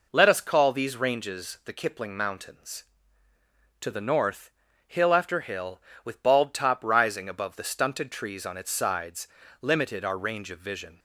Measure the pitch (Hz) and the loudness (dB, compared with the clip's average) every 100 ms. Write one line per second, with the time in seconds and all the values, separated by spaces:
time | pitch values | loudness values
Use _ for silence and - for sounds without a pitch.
0 | _ 139 202 175 - 160 139 131 135 120 | _ 6 6 6 2 4 4 2 -4 -2
1 | 127 120 104 92 87 - - - 165 - | -4 -2 -6 -10 -10 -14 -14 -6 -8 -6
2 | 107 98 104 95 - 76 - - _ _ | -8 -4 -4 -4 -14 -18 -16 -16 _ _
3 | _ _ _ _ _ _ _ _ 131 104 | _ _ _ _ _ _ _ _ -8 -6
4 | 107 151 101 - - _ _ _ _ 175 | -2 0 0 -2 -20 _ _ _ _ 2
5 | 175 170 175 175 - 95 92 92 _ - | 4 4 2 -6 -4 -8 -8 -12 _ -14
6 | 117 - 127 139 143 - 135 127 110 113 | -12 0 6 6 4 0 0 0 4 4
7 | 113 98 95 90 98 - - - 135 139 | 4 0 -8 -6 -8 -6 -10 -2 -2 -2
8 | 139 - 110 98 95 92 - - 110 90 | -8 -6 -8 -8 -8 -8 -6 -2 0 -2
9 | 85 - - _ - - 127 156 139 101 | -6 -12 -14 _ -20 -8 0 2 2 -2
10 | 98 95 104 110 95 85 98 98 85 85 | -2 -2 -4 -6 -10 -10 -8 -8 -10 -18